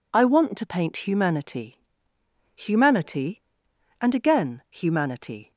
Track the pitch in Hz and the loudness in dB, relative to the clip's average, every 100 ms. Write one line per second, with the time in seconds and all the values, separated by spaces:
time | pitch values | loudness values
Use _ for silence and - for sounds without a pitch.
0 | _ 214 247 302 320 202 233 185 165 - | _ 2 4 4 2 -2 -6 -2 -4 -4
1 | - 202 185 156 - 127 113 _ _ _ | -4 0 2 0 -4 -10 -12 _ _ _
2 | _ _ _ _ _ _ - 214 277 226 | _ _ _ _ _ _ -2 2 4 2
3 | - 147 139 220 _ _ _ _ _ _ | -2 -6 -6 -8 _ _ _ _ _ _
4 | 240 247 302 302 139 120 _ - 170 165 | 0 2 2 2 0 -6 _ -6 -2 0
5 | 143 123 - 107 - | -2 -6 -12 -14 -14